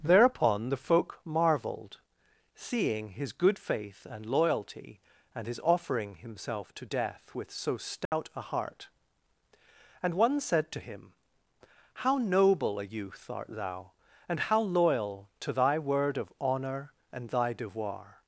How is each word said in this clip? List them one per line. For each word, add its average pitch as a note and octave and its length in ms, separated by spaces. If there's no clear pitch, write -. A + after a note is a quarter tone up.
Thereupon D3 640
the C3+ 120
folk - 420
marvelled, D#3 720
seeing A2+ 540
his A2 220
good G3+ 280
faith G#2 500
and A2 160
loyalty B2 760
and A2+ 100
his A#2 180
offering B2 520
himself A2 600
to A#2+ 120
death A2 460
with A#2 180
so - 240
stout - 580
a B2+ 80
heart; - 460
and F3 140
one B3 240
said D#3+ 320
to - 80
him, G2+ 320
"How C4+ 220
noble F#3 640
a G2+ 60
youth G2+ 440
art A2 240
thou F#2+ 380
and E3+ 100
how A3 220
loyal C3+ 680
to D3 100
thy C3 280
word C#3 380
of A2+ 220
honour C3+ 540
and A#2+ 180
thy A#2+ 220
devoir!" G2+ 640